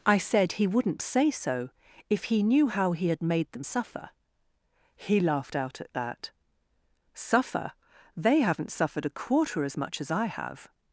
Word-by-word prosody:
I 210 0 +7
said 190 -1 +2
he 205 -1 +2
wouldn't 200 -4 +1
say 280 +4 +3
so 125 - -4 0.4
if 210 -1 0
he 220 -3 +2
knew 275 +7 +5
how 195 -6 +1
he 175 +2 -1
had 165 - -1
made 165 -2 0
them 135 - -10
suffer. 240 - -5 0.9
He 205 0 +2
laughed 150 -4 0
out 130 -1 -4
at - - -12
that." 120 -1 -6 0.8
Suffer? - - 0 0.4
They 230 - +4
haven't 165 - 0
suffered 155 -2 -2
a 145 - -2
quarter 255 - 0
as 140 - -6
much 145 +2 -4
as 160 +2 -5
I 225 +5 +1
have. - - -8
180 Hz, 170 wpm, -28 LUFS, 150-225 Hz, 0.9 s, I